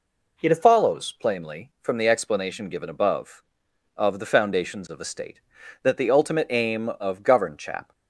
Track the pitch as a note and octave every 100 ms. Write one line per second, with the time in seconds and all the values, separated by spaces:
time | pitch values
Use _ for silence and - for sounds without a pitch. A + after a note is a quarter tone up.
0 | _ _ _ _ D#3+ D#3+ A#3 A3+ C#3+ D#2
1 | - - A#2 F#2+ D#2 D2+ B2 _ - A#2+
2 | A2 A2+ - G#2 F#2+ - G2 F2 D#2+ D#2+
3 | G2+ D2 - - _ _ _ _ _ -
4 | G#2 G2 A2 C3 G#2 F#2 E2+ G#2+ E2+ D#2+
5 | - - - - _ _ - - C3 B2+
6 | A#2+ C#3+ D3+ D#3+ - B2 A2+ A2 A2+ -
7 | G2 F#2 G#2 B2 F2 D2+ - E2+ - _